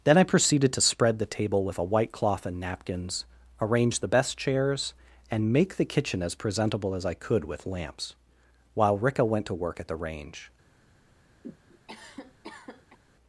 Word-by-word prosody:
Then 150 Hz, +2 st, +8 dB
I 185 Hz, -, +10 dB
proceeded 150 Hz, -7 st, +5 dB
to -, -, -1 dB
spread 115 Hz, -2 st, +5 dB
the 105 Hz, -, -2 dB
table 100 Hz, -2 st, -1 dB
with 95 Hz, -, -5 dB
a -, -, -1 dB
white 110 Hz, +5 st, +1 dB
cloth 100 Hz, -3 st, -1 dB
and 90 Hz, -2 st, -7 dB
napkins, 90 Hz, -4 st, -6 dB, 0.4 s
arrange 120 Hz, +1 st, +2 dB
the -, -, -4 dB
best 125 Hz, +2 st, +3 dB
chairs, 135 Hz, -, -1 dB, 0.3 s
and 110 Hz, 0 st, 0 dB
make 180 Hz, +7 st, +3 dB
the 170 Hz, -, +2 dB
kitchen 145 Hz, -, -2 dB
as 85 Hz, 0 st, -3 dB
presentable 110 Hz, 0 st, -2 dB
as 90 Hz, -, -6 dB
I -, -, -2 dB
could -, -, -2 dB
with -, -, -10 dB
lamps, 85 Hz, -6 st, -8 dB, 0.6 s
while 100 Hz, -, +3 dB
Ricka 130 Hz, +5 st, +2 dB
went 110 Hz, -2 st, 0 dB
to -, -, -5 dB
work -, -, -6 dB
at -, -, -11 dB
the 80 Hz, -, -5 dB
range. 80 Hz, -3 st, -10 dB
110 Hz, 165 wpm, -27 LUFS, 90-130 Hz, 0.6 s, I